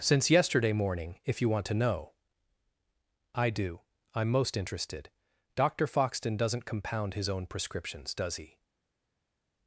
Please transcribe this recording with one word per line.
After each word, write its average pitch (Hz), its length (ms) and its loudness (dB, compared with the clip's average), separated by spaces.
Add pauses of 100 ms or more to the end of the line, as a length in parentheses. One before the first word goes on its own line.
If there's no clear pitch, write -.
"Since 139 300 4
yesterday 131 420 4
morning, 92 520 -2
if - 180 -2
you 117 60 4
want 107 180 0
to 110 80 -2
know." 104 400 0 (1200)
"I 120 140 2
do. 98 320 -4 (320)
I'm 113 180 0
most 131 240 2
interested. 90 540 -6 (460)
Doctor 131 320 0
Foxton 123 500 0
doesn't 117 260 0
compound 104 520 -4
his 98 120 -2
own 95 180 -2
prescriptions, - 680 -8
does 87 240 -4
he?" - 260 -12 (1080)